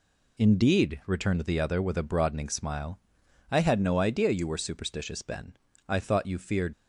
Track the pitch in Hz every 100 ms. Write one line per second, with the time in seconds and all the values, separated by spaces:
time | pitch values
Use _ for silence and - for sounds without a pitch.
0 | _ _ _ - 107 98 120 190 98 76
1 | - 90 101 87 80 80 78 87 95 85
2 | 76 85 80 76 73 - 78 73 76 95
3 | _ _ _ _ - 139 165 110 95 90
4 | 101 123 208 98 82 78 - - - 76
5 | - - - - - - _ _ - 95
6 | - 101 95 90 - 98 87 76